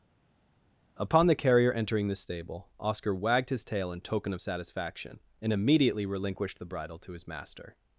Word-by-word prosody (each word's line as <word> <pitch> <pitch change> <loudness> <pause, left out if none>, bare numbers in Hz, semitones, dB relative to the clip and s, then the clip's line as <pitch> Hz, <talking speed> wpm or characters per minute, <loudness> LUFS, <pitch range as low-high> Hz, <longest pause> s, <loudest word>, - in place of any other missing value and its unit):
Upon 160 - +5
the 160 - +7
carrier 125 -2 +6
entering 110 -3 -1
the 100 - -1
stable, 85 -1 -8
Oscar 105 -1 -1
wagged 120 +7 +2
his 130 -5 -2
tail 95 -4 -3
in 85 +1 -9
token 105 -2 -3
of 90 - -7
satisfaction, 90 -1 -7 0.2
and 110 0 -1
immediately 110 0 +4
relinquished 100 0 -4
the - - -10
bridle 80 -1 -9
to 90 - -15
his 85 0 -12
master. 80 -4 -11
100 Hz, 165 wpm, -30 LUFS, 90-115 Hz, 0.2 s, the